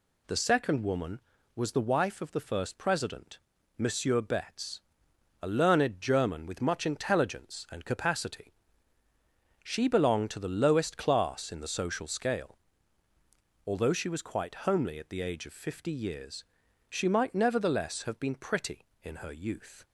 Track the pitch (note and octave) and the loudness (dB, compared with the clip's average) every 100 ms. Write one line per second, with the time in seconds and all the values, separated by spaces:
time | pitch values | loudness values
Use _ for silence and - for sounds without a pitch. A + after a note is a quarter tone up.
0 | _ _ - F#2+ - B3 - C#3 G2+ F2+ | _ _ -6 -2 2 2 2 0 0 -2
1 | E2 G#2+ _ _ _ - A#2 C#3 A2 C3 | -4 -8 _ _ _ -4 0 0 2 2
2 | F#3+ - D#3+ D3+ - G2+ F#2 - F#3+ F3+ | 2 -4 -6 -6 -2 -2 -2 -2 0 2
3 | B2+ - - - _ _ _ - A#2 - | 0 -6 -14 -20 _ _ _ -4 -2 0
4 | C#3 A#2+ G#2+ A2 - - - - _ _ | 2 2 2 -4 -4 -12 -12 -12 _ _
5 | _ _ _ _ F#2 A2 F3 E3+ C#3 F#2 | _ _ _ _ -2 2 6 6 4 0
6 | B2+ C3 B2 D#2+ E2 - C3 F3 E3 C#3+ | 2 4 4 -2 -8 -2 0 0 -2 -4
7 | - G3 A2+ C2 - - - E2+ - B2+ | 0 2 2 -2 -12 -16 -12 -14 -6 -2
8 | E3+ E3 - - - _ _ _ _ _ | -2 -2 -6 -10 -20 _ _ _ _ _
9 | _ _ _ _ _ _ - - B3+ G3+ | _ _ _ _ _ _ -6 0 4 6
10 | C#3 A2 G#2+ G#2+ F#2+ F#2+ C#3+ D#3 D#3 - | 6 4 2 -4 -4 2 4 4 2 -2
11 | - C3 E2 C2 - D#2+ D2+ - F2+ - | 2 4 2 -2 -10 -10 -6 -4 -4 -4
12 | D2+ - B2+ G#2+ C#2 - _ _ _ _ | -6 -4 -4 -4 -6 -20 _ _ _ _
13 | _ _ _ _ _ _ - G2 A#2 F3+ | _ _ _ _ _ _ -6 2 2 2
14 | F3+ E3 - G#2+ F2+ - - G3 G#2+ D#2 | -2 -6 -4 -4 -4 -2 0 2 0 -4
15 | - F#2 F2+ E2+ D2 - - - F3 C#3+ | -8 -4 -4 -4 -10 -8 -10 -6 -8 -4
16 | G#2 C#2+ C2+ - _ _ _ _ _ - | -4 -6 -10 -14 _ _ _ _ _ -2
17 | F#3 G#3 B3+ F#3 A#3 A#3 G3 A#2+ D#2+ - | 2 2 2 2 2 2 2 0 -2 -6
18 | - A2+ C3+ C3 - G2+ - - _ _ | -8 -4 -6 -6 -4 -4 -4 -12 _ _
19 | E2+ D#2 D#2+ D2 G#2 G2 - - - | -12 -10 -10 -6 -6 -6 -10 -20 -20